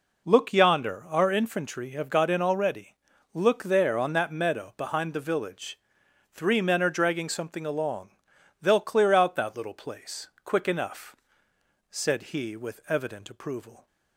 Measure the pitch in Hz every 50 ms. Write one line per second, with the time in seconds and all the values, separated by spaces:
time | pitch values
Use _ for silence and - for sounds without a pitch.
0 | _ _ _ _ _ 165 175 - - - - 190 185 180 170 147 123 110 92 101
1 | 120 156 160 160 185 190 190 208 226 220 - 202 147 - - 127 120 131 131 143
2 | 147 135 - 156 160 160 180 175 175 180 190 190 202 190 - 107 98 - _ _
3 | _ _ _ _ _ _ _ 160 185 226 240 233 - 180 190 190 185 135 113 117
4 | 123 143 156 165 175 156 156 156 170 170 151 117 95 95 _ - 135 - - 156
5 | 165 165 147 156 135 156 165 151 110 92 95 - - - - _ _ _ _ _
6 | _ _ _ _ _ _ _ - 160 185 233 220 190 180 175 175 180 175 165 175
7 | 170 170 170 170 165 160 - - 165 160 - 165 156 151 147 151 156 147 120 98
8 | 92 101 _ _ _ _ _ _ _ _ _ _ 147 175 214 202 - - - 220
9 | 208 196 196 185 180 180 - - 110 107 - 120 113 104 98 - - 131 107 -
10 | - - - - - _ _ _ _ - - 196 190 190 180 165 120 95 - -
11 | - - - _ _ _ _ _ _ _ _ _ _ _ _ _ _ _ - -
12 | - 156 135 117 - - - 147 123 110 107 110 120 117 - - _ - 156 147
13 | 127 120 107 104 101 - 120 _ - 160 131 117 - 113 117 - _ _ _ _
14 | _ _ _